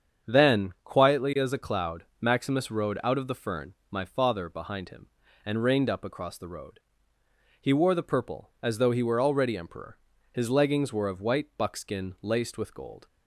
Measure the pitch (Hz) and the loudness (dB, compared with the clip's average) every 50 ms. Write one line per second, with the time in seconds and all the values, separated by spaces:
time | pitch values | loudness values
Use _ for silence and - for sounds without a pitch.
0 | _ _ _ _ _ - 113 135 151 143 120 104 98 92 - _ _ - - 135 | _ _ _ _ _ 4 6 6 8 8 6 4 0 -4 -8 _ _ 0 6 6
1 | 135 135 147 135 120 139 139 139 135 127 135 127 - - 110 95 87 82 82 85 | 6 6 6 2 0 -2 0 0 0 0 -2 -6 -4 -4 -2 -2 -2 -4 -6 -8
2 | - _ _ _ 117 117 120 123 - - 135 135 123 - 110 107 107 104 101 95 | -14 _ _ _ 2 2 2 2 0 -2 -2 -2 -2 -2 -2 -2 -2 -2 -2 -2
3 | - 120 131 139 135 127 127 - - 107 92 78 69 - - _ _ _ - 98 | -2 -2 -2 -2 -2 -6 -8 -8 -6 -6 -6 -6 -8 -12 -16 _ _ _ -6 -6
4 | 95 - _ - 131 127 113 101 87 82 _ 82 82 - 104 98 92 - - - | -6 -6 _ 0 2 2 2 -2 -6 -8 _ -12 -8 -8 -8 -8 -8 -10 -16 -20
5 | - _ _ _ _ _ _ _ _ 104 107 113 117 123 131 139 135 117 98 - | -20 _ _ _ _ _ _ _ _ -4 -4 0 2 2 4 4 2 0 -2 -4
6 | - 98 - - 90 87 - - 92 85 85 78 69 73 _ - _ _ _ _ | -6 -12 -10 -10 -10 -10 -10 -12 -14 -12 -12 -12 -14 -16 _ -20 _ _ _ _
7 | _ _ _ _ _ _ _ _ _ _ _ _ _ 135 139 147 170 185 185 170 | _ _ _ _ _ _ _ _ _ _ _ _ _ 0 2 4 4 2 2 0
8 | - - 156 131 113 - 80 - - _ _ _ - 120 110 104 127 123 120 123 | -2 0 -2 -2 -2 -2 -10 -12 -12 _ _ _ -4 -4 0 2 2 2 2 2
9 | 120 117 117 117 131 147 143 139 131 123 107 92 85 - - - - - - _ | 0 0 2 2 2 2 2 2 0 0 -2 -4 -6 -10 -14 -16 -16 -16 -20 _
10 | _ _ _ _ _ _ _ 123 120 113 127 143 147 139 143 147 143 131 107 107 | _ _ _ _ _ _ _ -4 -2 2 4 2 4 4 2 0 0 -2 -2 -2
11 | 104 98 92 92 101 113 123 156 151 _ _ - 110 101 - - - - 104 95 | -2 -2 -4 -2 -2 0 0 0 -2 _ _ -4 -4 -2 -2 -8 -8 -8 -6 -6
12 | 95 92 90 _ - 104 113 120 120 - - - 107 - - - 65 57 53 - | -6 -8 -10 _ -4 -2 0 0 -2 -4 -6 -8 -8 -8 -8 -14 -14 -14 -14 -18
13 | - _ _ _ _ | -20 _ _ _ _